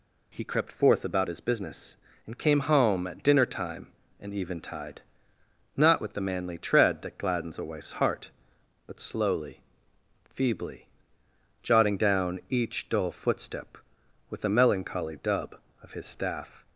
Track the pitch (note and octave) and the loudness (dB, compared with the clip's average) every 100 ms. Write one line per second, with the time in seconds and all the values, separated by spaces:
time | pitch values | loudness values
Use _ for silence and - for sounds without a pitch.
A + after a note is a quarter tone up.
0 | _ _ _ - A2 A#2 - - C#3 A2 | _ _ _ -10 -4 -2 -4 4 4 6
1 | F#2 F#2+ F#2 E2+ - A2+ E2+ - - - | 2 -2 -2 -2 -2 -2 -4 -10 -14 -18
2 | _ - - A2+ D#3 D3 C#3 D3 A#2 F#2 | _ -18 -14 -2 2 2 4 4 4 2
3 | F2+ E2+ - C#3+ B2 - F2 E2 - _ | -2 0 4 4 4 -2 -6 -6 -12 _
4 | _ _ G2+ G2+ F2 F2 - D#2+ D2 - | _ _ -6 -4 -4 -6 -6 -8 -10 -12
5 | _ _ _ _ _ _ _ - D#3 D#3+ | _ _ _ _ _ _ _ 2 2 2
6 | G#2+ G#2 G2 F#2 F2+ E2+ - D3+ G#2 D#2+ | -2 -4 -2 -2 -4 -8 2 4 4 2
7 | - - G2 F2 E2 D#2+ D#2+ D#2 - - | -8 -4 -2 -2 -4 -8 -8 -8 -12 0
8 | B2+ - - _ _ _ _ _ - - | 0 0 -10 _ _ _ _ _ -16 -12
9 | - A2+ G#2 F2 D2 C2+ _ _ _ _ | -8 0 0 0 -4 -12 _ _ _ _
10 | _ _ _ - C3 G2 E2+ C#2 _ _ | _ _ _ -2 -2 0 -6 -10 _ _
11 | _ _ _ _ _ _ - A2+ G#2+ G2 | _ _ _ _ _ _ 2 4 4 2
12 | G#2 G2 F2+ F#2 _ B2 A#2 - - A2 | 2 2 0 -4 _ -2 -2 -6 -2 0
13 | F#2 - - A2+ - E2 - - _ _ | 0 -2 -2 -2 -4 -8 -10 -20 _ _
14 | _ _ _ G#2 G#2 A2 B2+ G2 F2+ F#2 | _ _ _ -4 0 4 4 2 -2 -6
15 | D#2+ D#2 G#2+ G2 - - _ _ - F2+ | -6 -4 -2 -2 -4 -14 _ _ -12 -10
16 | - - F#2+ D#2+ D2 - _ | -10 -6 -4 -4 -10 -20 _